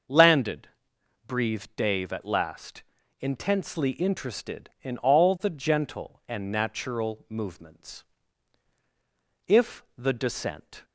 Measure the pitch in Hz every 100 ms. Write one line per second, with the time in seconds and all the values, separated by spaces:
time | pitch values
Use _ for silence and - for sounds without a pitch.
0 | _ 143 165 156 107 76 - _ _ _
1 | _ _ - 123 117 107 - - 107 98
2 | 92 92 101 101 82 80 - - _ _
3 | _ _ 135 131 - 202 - - 139 -
4 | 190 190 131 - - 82 - _ 135 123
5 | 127 147 180 190 202 151 156 151 147 -
6 | 80 _ - 110 98 107 110 - 135 120
7 | 110 110 _ 110 101 85 82 80 - -
8 | _ _ _ _ _ _ _ _ _ _
9 | _ _ _ _ - 220 240 - _ -
10 | 127 123 127 - 92 78 _ - _